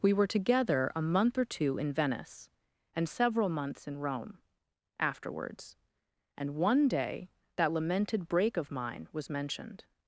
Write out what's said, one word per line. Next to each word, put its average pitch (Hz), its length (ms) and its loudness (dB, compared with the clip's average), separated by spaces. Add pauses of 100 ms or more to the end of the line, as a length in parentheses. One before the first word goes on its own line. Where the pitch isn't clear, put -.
We 202 120 6
were 196 140 4
together 196 680 2
a 160 60 0
month 185 360 4
or 254 80 2
two 139 320 0
in 143 160 -2
Venice - 560 -2 (460)
and 165 120 0
several 226 420 2
months 143 380 -4
in 143 120 -8
Rome, 139 400 -4 (600)
afterwards, - 760 -6 (600)
and 143 200 -6
one 233 320 4
day 147 420 -2 (260)
that 160 160 2
lamented 175 560 0
break 196 300 2
of 151 160 -2
mine 127 400 -6
was 156 180 -6
mentioned. 143 560 -6 (220)